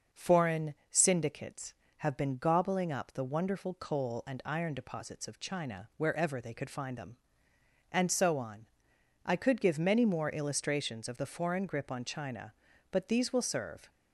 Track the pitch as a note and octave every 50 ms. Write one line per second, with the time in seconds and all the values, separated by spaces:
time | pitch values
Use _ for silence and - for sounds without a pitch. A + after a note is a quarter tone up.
0 | _ _ _ - - - F3 E3+ E3+ E3 D#3+ D#3+ D#3 D3+ C#3+ _ _ _ - -
1 | - F#3+ F#3 E3+ D#3 C#3+ - - - - - - - - - _ _ _ _ _
2 | - D3+ B2+ - D3 C#3 C3 B2+ - E3 E3 F3 F#3 G3 F#3+ F#3+ F3+ E3+ C#3+ A#2+
3 | - - _ - C3 C3 C#3+ D#3 F#3 F#3+ G3 F3 - F#3 F3+ _ - - D#3 C#3+
4 | C3 A#2+ A#2 A#2+ - - C3+ B2 - - D3 E3 E3+ E3 C#3+ B2+ - - - A2+
5 | A2+ - - _ - - A2+ _ - - G3 F3+ D#3 C3 G2+ F#2 G#2+ - _ -
6 | D3+ D#3+ - D3 E3+ D3+ C#3+ B2 - A#2 A2+ - C3+ C3 - D3+ C#3 C3 B2+ A#2
7 | G2 - B2+ _ _ _ _ _ _ _ _ _ _ _ _ _ _ _ - F3+
8 | F3+ E3+ - - G3 F3 D#3 C3+ A#2+ A2 G#2 G#2 A2+ _ _ _ _ _ _ _
9 | _ _ _ _ _ - F3+ F3 - - B3 - - F#3 D3+ D3 E3 F#3 G#3+ A#3
10 | A#3+ G#3+ F3+ D#3+ D#3 D3 - D#3 D3 D3 C#3+ - - D3+ D3 D3 C3+ - A2+ A2+
11 | A2+ - B2 - C#3 - - - E3+ F3 F3 F#3 G3 E3+ - C#3+ C#3 - C3+ B2
12 | A#2+ - - E3 D3 C3+ A#2+ G2+ G#2 G#2 _ _ _ _ _ _ _ _ - F#3+
13 | F#3 - A3 A#3+ B3 - - B3 A#3 - - C3 G#2 E2 - - - - _ _
14 | _ _